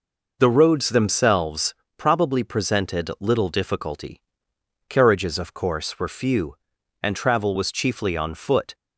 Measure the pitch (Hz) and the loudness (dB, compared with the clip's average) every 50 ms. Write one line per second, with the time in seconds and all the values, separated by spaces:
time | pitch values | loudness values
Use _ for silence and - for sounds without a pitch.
0 | _ _ _ _ _ _ _ _ 131 123 117 135 156 165 160 143 - - 113 120 | _ _ _ _ _ _ _ _ 4 4 6 6 6 6 4 2 -2 0 2 2
1 | 107 101 - - 127 117 104 92 82 78 76 76 - - - _ _ _ _ _ | 2 2 0 2 4 4 4 2 0 -4 -6 -6 -6 -8 -8 _ _ _ _ _
2 | - 151 160 165 170 139 135 127 110 _ - 110 92 - 110 101 95 - - 87 | 0 0 2 2 0 0 0 -2 -2 _ -4 -4 -2 0 0 0 -2 -2 -4 -6
3 | 82 - - _ 98 104 120 113 101 87 - 98 92 - 101 - - 80 73 - | -4 -6 -8 _ 0 0 2 2 0 0 -2 -4 -2 -2 -6 -6 -6 -8 -8 -8
4 | - 65 - _ _ _ _ _ _ _ _ _ _ _ _ _ _ _ - 135 | -12 -16 -16 _ _ _ _ _ _ _ _ _ _ _ _ _ _ _ 2 4
5 | 127 117 104 90 95 87 76 90 87 - _ - - 90 80 78 - - - _ | 6 6 6 4 0 -6 -6 -8 -10 -10 _ -6 -4 -4 -4 -4 -8 -10 -8 _
6 | 90 85 - - - 131 131 107 85 69 - _ _ _ _ _ _ _ _ _ | -8 -8 -8 -6 -4 -2 0 -2 -2 -4 -10 _ _ _ _ _ _ _ _ _
7 | - 104 98 - - 131 120 113 104 104 95 92 95 - - - - 131 120 - | -6 -6 -6 -2 -2 -2 0 0 -2 -2 -2 -2 -4 -4 -6 -4 -4 -4 -4 -2
8 | 110 98 85 80 78 80 80 - - - 139 - - - - _ _ _ _ | -4 -4 -2 -2 -4 -6 -6 -10 -2 0 0 0 0 -4 -20 _ _ _ _